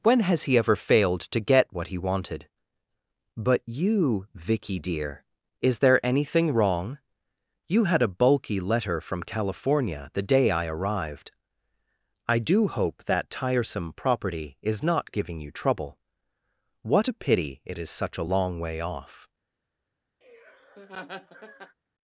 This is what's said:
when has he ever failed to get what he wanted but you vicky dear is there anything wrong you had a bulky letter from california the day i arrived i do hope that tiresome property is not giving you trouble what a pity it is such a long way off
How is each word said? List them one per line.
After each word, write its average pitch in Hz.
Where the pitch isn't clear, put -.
when 240
has 180
he 131
ever 113
failed 95
to 117
get 131
what 85
he 92
wanted 92
but 117
you 139
vicky 92
dear 76
is 127
there 131
anything 143
wrong 101
you 208
had 170
a 113
bulky 113
letter 98
from 87
california 104
the 101
day 123
i 85
arrived 82
i 120
do 185
hope 92
that 90
tiresome 117
property 85
is 107
not 160
giving 85
you 73
trouble 85
what 165
a 247
pity 82
it 82
is 82
such -
a 85
long 92
way 80
off 82